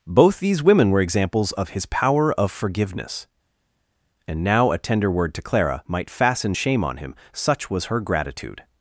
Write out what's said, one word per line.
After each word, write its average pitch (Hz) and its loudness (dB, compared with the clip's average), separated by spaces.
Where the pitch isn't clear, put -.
Both 143 6
these 185 0
women 165 6
were 98 4
examples 95 0
of 98 -4
his 98 -8
power 147 0
of 98 0
forgiveness, 95 -6
and 80 -4
now 107 2
a 85 -2
tender 104 0
word 87 0
to - -10
Clara 78 -2
might 87 -6
fasten 123 0
shame 127 -2
on 67 -4
him 69 -12
such - -4
was 92 -4
her 117 -4
gratitude! 73 -6